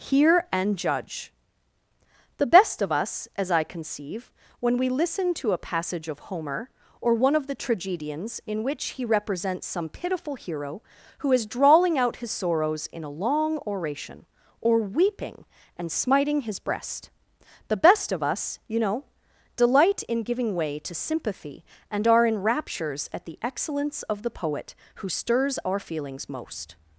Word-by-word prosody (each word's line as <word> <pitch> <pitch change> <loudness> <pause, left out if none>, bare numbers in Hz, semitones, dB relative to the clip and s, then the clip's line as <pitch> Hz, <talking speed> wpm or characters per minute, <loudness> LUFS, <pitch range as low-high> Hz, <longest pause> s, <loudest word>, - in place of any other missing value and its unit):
Hear 325 +6 +5
and 195 +2 +1
judge: - - -3 1.1
The 285 - +3
best 365 +6 +8
of - - 0
us, - - -1
as 190 -2 -2
I 165 -2 +4
conceive, 165 - -9 0.3
when 240 0 +2
we 255 0 +2
listen 340 +6 0
to 230 -9 -1
a 180 - 0
passage 165 -1 -4
of 150 +3 -9
Homer, 165 - -5 0.3
or 235 - +3
one 260 +5 +4
of 305 -3 +1
the 280 - -4
tragedians, 185 - -4
in 215 0 -3
which 275 +5 -3
he 255 - -3
represents 200 -4 -1
some 170 -3 -4
pitiful 355 - -4
hero 155 - -7 0.4
who 280 - 0
is 250 -3 +4
drawling 290 +8 +6
out 245 -2 +2
his 235 -3 -7
sorrows 155 -4 -1
in 165 - -9
a 145 - -8
long 300 - 0
oration, 175 - -6 0.3
or 230 0 +4
weeping, 340 - -1 0.3
and 170 -1 -6
smiting 280 - +3
his 215 -6 -5
breast, - - -5 0.6
the 215 - 0
best 370 - +7
of - - -2
us, - - -1
you 225 -1 -1
know, 220 +4 0 0.5
delight 275 +11 +5
in 230 -1 0
giving 240 -2 -2
way 150 -3 -2
to 175 - -8
sympathy, 215 - -4 0.3
and 210 +2 0
are 230 +1 +7
in 220 -2 +1
raptures 180 - -2
at - - -8
the 165 - -11
excellence 285 +4 -2
of 210 0 -4
the 235 - -2
poet 155 -7 -5 0.2
who 195 - -7
stirs 260 - +1
our 190 +2 0
feelings 145 -9 -7
most. 90 - -9
220 Hz, 160 wpm, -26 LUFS, 170-270 Hz, 1.1 s, best